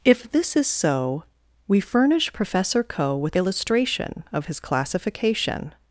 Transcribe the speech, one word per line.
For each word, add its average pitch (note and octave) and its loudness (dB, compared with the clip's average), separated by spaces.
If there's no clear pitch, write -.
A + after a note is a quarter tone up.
If B3 4
this E4 0
is C#4+ 4
so, C3+ -2
we G3 4
furnish C#4 2
Professor G3 0
Coe C#3 -2
with D3 -2
illustration F#3+ -2
of D3+ -4
his - -8
classification. - -2